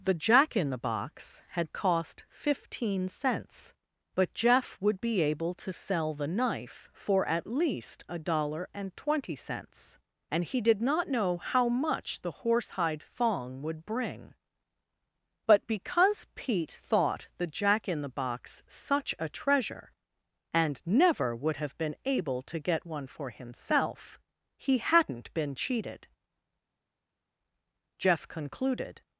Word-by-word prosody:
The 190 - +3
jack 245 - +6
in 145 -6 +1
the 130 - -4
box 115 +3 -5
had 170 -3 -3
cost 170 -4 0
fifteen 215 -9 -2
cents, 260 +7 -3 0.4
but 185 -1 +2
Jeff 245 +2 +4
would 205 -1 +2
be 230 -5 +1
able 160 +3 0
to 190 - -7
sell 165 -4 -2
the 145 0 -3
knife 230 +11 -2
for 195 -2 +1
at 165 +1 0
least 265 - -2
a 175 - -4
dollar 155 0 -1
and 195 -2 -7
twenty 295 - -1
cents, 125 - -8 0.3
and 165 +3 +1
he 250 +9 -1
did 225 -2 +4
not 305 +8 +2
know 205 -10 +1
how 245 +7 +2
much 265 +6 -1
the - - -6
horsehide 185 -10 0
thong 140 - -2
would 160 +1 -6
bring. 235 +4 -4 1.1
But 210 -2 +7
because 350 - +3
Pete 185 - -2
thought - - +1
the 175 - -1
jack 205 +6 +2
in 170 -6 -1
the 140 - -5
box 125 -2 -5
such 280 0 0
a 160 -1 -2
treasure, 280 - 0 0.6
and 160 -5 +2
never 215 - +4
would 150 +5 -1
have 145 -2 -5
been 155 -2 -2
able 160 - 0
to 165 +4 -5
get 160 +2 -1
one 150 -4 -5
for 135 +1 -8
himself, 120 +2 -2 0.4
he 265 -2 +2
hadn't 310 - +3
been 150 -4 -1
cheated. 230 - -3 1.9
Jeff 175 -4 +3
concluded 240 - -4
180 Hz, 140 wpm, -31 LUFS, 155-240 Hz, 1.9 s, But